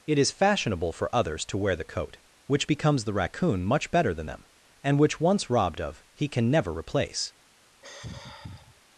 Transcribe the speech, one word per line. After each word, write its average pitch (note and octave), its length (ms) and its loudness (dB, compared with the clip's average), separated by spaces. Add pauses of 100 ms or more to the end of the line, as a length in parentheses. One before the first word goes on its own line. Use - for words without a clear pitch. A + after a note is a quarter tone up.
It D3+ 100 4
is C#3 140 4
fashionable A#2 640 2
for - 200 -4
others E2 320 0
to - 140 -4
wear F#2+ 160 2
the D#2 80 -8
coat - 340 -6 (300)
which C#3+ 200 0
becomes D3 380 2
the G#2+ 100 -4
raccoon G2 500 0
much B2+ 280 0
better C#3+ 220 2
than D#2 140 -6
them - 200 -12 (380)
and C#3+ 160 2
which D3 200 4
once F#3 300 2
robbed F#2 320 2
of D2 220 -8 (100)
he D3 140 -4
can A#2+ 240 2
never C3+ 200 2
replace. - 640 -4 (1700)